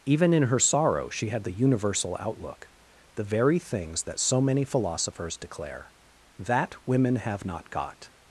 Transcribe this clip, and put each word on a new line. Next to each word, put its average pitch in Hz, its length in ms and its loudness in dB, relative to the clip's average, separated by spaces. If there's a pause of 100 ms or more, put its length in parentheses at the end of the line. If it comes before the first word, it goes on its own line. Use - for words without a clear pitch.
Even 165 280 4
in 156 100 6
her 123 160 2
sorrow 113 500 2
she - 200 -4
had 110 140 -4
the 98 80 -6
universal 101 680 0
outlook 92 500 -8 (460)
the 113 80 -4
very 117 360 2
things 82 440 -4
that - 160 -8
so - 200 2
many 135 240 2
philosophers 85 760 -2
declare 71 540 -12 (480)
that 123 360 0 (100)
women 127 320 2
have 104 280 -4
not 85 240 -8
got! - 400 -8 (220)